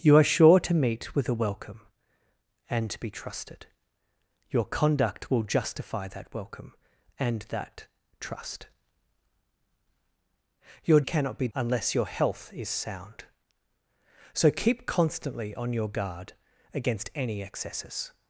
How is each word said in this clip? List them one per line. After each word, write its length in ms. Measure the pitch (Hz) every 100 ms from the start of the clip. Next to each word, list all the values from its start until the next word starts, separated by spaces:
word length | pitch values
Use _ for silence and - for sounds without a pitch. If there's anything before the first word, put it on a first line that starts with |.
You 140 | 156 147
are 60 |
sure 360 | 147 - 156 180
to 120 | -
meet 400 | 170 127 113 -
with 160 | 143 131
a 40 |
welcome 460 | 117 107 101 - 104 - _ _ _ _ _ _ _ _
and 220 | 120 113
to 100 | -
be 120 | 110
trusted; 560 | - - - - - - _ _ _ _ _ _ _ _
your 160 | 123
conduct 640 | 104 - 151 143 113 - -
will 140 | 123
justify 640 | 107 135 - - - 104 95
that 260 | 101 98
welcome 400 | 113 95 - 104 _ _ _ _ -
and 240 | 123 113 -
that 360 | 107 - - - _ _ _
trust. 460 | - - - - - _ _ _ _ _ _ _ _ _ _ _ _ _ _ _ _ _ _ _ - -
Your 180 | - 156
cannot 340 | 143 156 139 113
be 120 | 123
unless 400 | 135 120 120 -
your 120 | 127 107
health 440 | - 135 - -
is 160 | 185 107
sound. 560 | - - 95 98 - - _ _ _ _ _ _ _ _ _ -
So 180 | - 156
keep 360 | - 233 247 -
constantly 680 | - 160 - 170 120 104
on 200 | 110 120
your 160 | 117 107
guard 420 | 107 98 87 95 - _ _ _
against 380 | 143 123 113 -
any 280 | - 123 104
excesses. 680 | 95 - - - - - - _